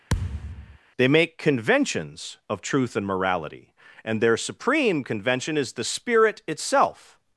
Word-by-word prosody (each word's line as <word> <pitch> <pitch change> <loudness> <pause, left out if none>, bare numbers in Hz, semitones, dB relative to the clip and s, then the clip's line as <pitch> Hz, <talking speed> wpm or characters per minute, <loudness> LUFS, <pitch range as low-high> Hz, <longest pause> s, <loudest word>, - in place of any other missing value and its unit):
They 125 +1 +4
make 160 +2 +4
conventions 135 - 0
of - - -5
truth 130 -4 -1
and 100 - -3
morality, 95 -5 -3 0.3
and 110 0 -3
their 115 -1 +4
supreme 235 - 0
convention 125 +6 -2
is 130 -7 -2
the 115 - -7
Spirit 220 - +2
itself! 160 - -1
130 Hz, 120 wpm, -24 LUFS, 110-170 Hz, 0.3 s, They